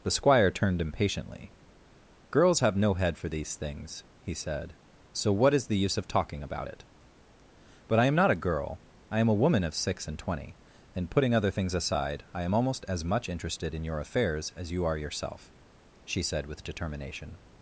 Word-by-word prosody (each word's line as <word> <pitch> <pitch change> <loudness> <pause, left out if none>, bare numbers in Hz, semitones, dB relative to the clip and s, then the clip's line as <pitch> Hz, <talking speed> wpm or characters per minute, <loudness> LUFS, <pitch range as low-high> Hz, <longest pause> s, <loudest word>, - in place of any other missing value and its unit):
The - - -1
Squire - - +7
turned 90 -3 0
impatiently. 85 +5 -3 0.8
"Girls 180 -1 +6
have 105 - +3
no 100 0 +3
head 85 -3 0
for 85 - -5
these 80 -1 -5
things," 75 -1 -9 0.2
he - - -7
said, - - -6 0.4
"so 105 - +1
what 130 +8 +6
is 145 -3 +2
the 105 - +1
use 100 -1 +2
of - - -4
talking 75 - -1
about 70 - -7
it?" - - -16 1.0
"But 110 0 +4
I 120 - +7
am 140 +3 +4
not 190 +3 +6
a - - +1
girl; - - -2 0.3
I 110 - -2
am 115 +1 +5
a 110 +1 +3
woman 145 - +5
of 80 -2 -4
six - - -2
and 75 0 -7
twenty; 85 - -6 0.4
and 90 -3 -5
putting 130 -4 +3
other 105 -3 +4
things 95 -2 -2
aside, 70 -4 -1
I 90 - -5
am 90 +4 -1
almost 130 +3 +1
as 90 -3 -3
much 115 +7 -1
interested 85 -2 -5
in 80 0 -6
your 80 -1 -4
affairs 75 +1 -1
as 90 -2 -9
you 90 -1 -2
are 80 -1 0
yourself," 75 -1 -7 0.5
she - - -2
said - - -2
with - - -12
determination. 75 -5 -9
90 Hz, 200 wpm, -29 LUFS, 80-110 Hz, 1.0 s, Squire